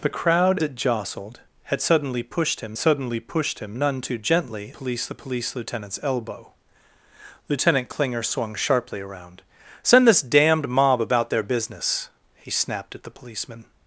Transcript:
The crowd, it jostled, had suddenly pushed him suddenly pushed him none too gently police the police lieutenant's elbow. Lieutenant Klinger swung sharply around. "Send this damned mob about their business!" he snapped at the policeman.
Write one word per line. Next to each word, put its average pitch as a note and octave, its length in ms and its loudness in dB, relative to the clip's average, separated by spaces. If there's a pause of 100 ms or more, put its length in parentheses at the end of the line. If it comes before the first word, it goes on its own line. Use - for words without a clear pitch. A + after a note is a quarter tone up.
The - 80 0
crowd, F3+ 540 2
it C#3+ 140 -4
jostled, A2 640 -4 (240)
had - 180 -4
suddenly C#3 400 2
pushed - 380 -4
him G#2+ 180 -8
suddenly C3+ 420 2
pushed - 400 -4
him G#2+ 180 -8
none C3+ 240 -2
too A#2+ 160 -4
gently A2+ 560 -2
police B2+ 400 -6
the B2 80 -10
police B2+ 400 -6
lieutenant's A2+ 480 -6
elbow. A#2 480 -4 (960)
Lieutenant C#3+ 400 2
Klinger B2 360 -2
swung A2 300 -4
sharply A#2 460 0
around. F#2 440 -12 (380)
"Send B3 280 6
this G3+ 120 6
damned D3 460 4
mob C3 320 4
about A#2 300 2
their A2+ 140 0
business!" A2 640 -4 (260)
he - 160 -14
snapped - 440 -4
at A#2+ 80 -14
the A2+ 80 -10
policeman. A#2 540 -12 (220)